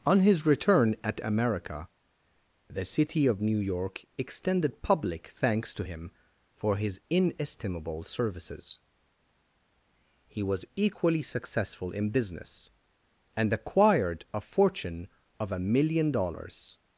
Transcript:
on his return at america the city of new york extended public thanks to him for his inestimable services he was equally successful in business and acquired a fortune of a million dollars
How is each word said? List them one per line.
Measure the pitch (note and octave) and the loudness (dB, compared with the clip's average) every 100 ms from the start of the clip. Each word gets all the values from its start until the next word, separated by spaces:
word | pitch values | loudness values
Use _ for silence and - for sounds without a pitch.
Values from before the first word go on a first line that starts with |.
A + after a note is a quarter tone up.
on | - F#3+ | 4 6
his | F#3+ F3 | 6 6
return | D#3 C#3 - F3+ A2+ G#2+ | 4 4 6 6 6 2
at | G#2+ - | -4 -4
america | A2 G#2+ A#2+ F#2+ - D2+ E2 _ _ _ _ _ _ _ _ | 0 2 2 0 -4 -10 -10 _ _ _ _ _ _ _ _
the | D2 | -6
city | - - D3+ D#3+ C3+ | -2 0 0 2 2
of | G2 | 2
new | G#2+ G#2+ | 0 0
york | G2 F2+ F#2+ - - - | 0 -2 -4 -8 -14 -10
extended | C3+ - - F#3 D3+ - | -6 -4 0 0 0 -4
public | - F#3 G#2+ E2+ - | 0 0 0 -6 -12
thanks | - B2+ G#2+ - | -2 0 0 -2
to | - | -6
him | E2 E2 F2 _ _ _ _ | -8 -8 -12 _ _ _ _
for | _ G#2+ G2 | _ -2 0
his | G#2+ F#2+ _ | -2 -6 _
inestimable | F3 F3+ - D3 - G2+ F2 D#2+ D#2+ | 0 0 0 -4 -4 -6 -6 -6 -8
services | E2 - A#2 F2+ - D2+ - - _ _ _ _ _ _ _ _ _ _ _ _ _ _ _ | -6 -4 -4 -2 -6 -8 -10 -12 _ _ _ _ _ _ _ _ _ _ _ _ _ _ _
he | - | -6
was | G2 F#2+ - | -2 -4 -4
equally | - G#3 - E3+ E3 | -2 -2 0 0 0
successful | - B2 - - G2 - F#2 | -2 -6 -4 -4 -4 -6 -6
in | G2+ G#2 | -2 0
business | B2+ G#2 E2+ - - - _ _ _ _ _ _ | 0 -2 -6 -8 -8 -10 _ _ _ _ _ _
and | - A2 | -2 0
acquired | A2 - - G#3+ E3+ F2+ E2+ - | 0 0 4 4 4 0 -4 -8
a | G#2+ | -8
fortune | - - G3 F#3+ F#2+ E2+ F2 _ _ _ | -4 2 2 0 -8 -8 -12 _ _ _
of | G2+ | -4
a | F#2 | -2
million | F#2 B2 D#3 D#3+ D#3 | 2 2 2 2 0
dollars | B2+ F2+ D#2 G1+ - - - _ | 0 -2 -4 -10 -8 -10 -12 _